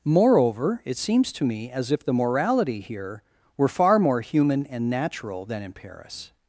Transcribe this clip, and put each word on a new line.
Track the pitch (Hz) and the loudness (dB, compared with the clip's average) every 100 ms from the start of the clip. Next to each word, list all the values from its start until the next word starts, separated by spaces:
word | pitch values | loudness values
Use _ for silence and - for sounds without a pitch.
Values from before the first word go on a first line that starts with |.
Moreover, | 147 165 240 214 120 107 151 233 | 4 4 6 6 4 0 -4 -4
it | - 127 | -6 -6
seems | - 240 262 | 0 0 0
to | - | 0
me | 131 110 120 | -2 -2 -8
as | 131 120 | -6 -2
if | 147 | -2
the | - | 0
morality | 123 123 131 185 254 160 107 | 0 0 0 0 0 -2 -4
here | 92 104 95 107 _ _ _ | -10 -10 -10 -14 _ _ _
were | - 139 | 0 0
far | - 180 214 | 4 4 6
more | 165 123 | 4 0
human | 117 156 147 139 | 0 0 2 0
and | 139 123 117 | -4 -4 -2
natural | 123 160 - 113 92 | -2 -4 -8 -10 -10
than | 98 110 | -8 -8
in | 98 | -8
Paris. | - 95 85 82 - - _ | -14 -18 -18 -16 -16 -18 _